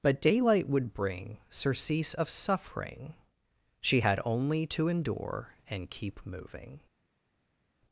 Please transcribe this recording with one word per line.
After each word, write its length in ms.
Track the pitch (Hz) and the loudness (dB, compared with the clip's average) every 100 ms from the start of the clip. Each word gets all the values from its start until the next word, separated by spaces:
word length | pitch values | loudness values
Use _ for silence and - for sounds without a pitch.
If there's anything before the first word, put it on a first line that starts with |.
But 200 | 143 139 | 2 4
daylight 460 | 156 220 240 208 - | 4 4 4 4 4
would 260 | 139 120 | 0 0
bring 460 | - 98 90 98 - _ | -2 -4 -4 -10 -14 _
surcease 640 | - 139 127 - 156 151 | 0 0 2 2 2 0
of 160 | - 160 | 0 2
suffering 840 | - - 190 - - - - 131 - _ _ _ _ _ _ | 4 4 0 -4 -10 -10 -10 -14 -16 _ _ _ _ _ _
she 220 | - 131 | 2 4
had 220 | 107 98 | 4 0
only 420 | 120 117 139 156 160 | 0 -2 0 -2 0
to 220 | - 160 | 0 0
endure 680 | 175 139 101 98 104 120 _ - | 0 -2 -4 -6 -8 -10 _ -10
and 220 | 101 87 | -8 -8
keep 340 | - 101 - 107 | -8 -8 -8 -12
moving. 540 | 92 - 65 - 139 _ _ _ _ _ _ _ _ _ _ _ | -12 -12 -14 -16 -18 _ _ _ _ _ _ _ _ _ _ _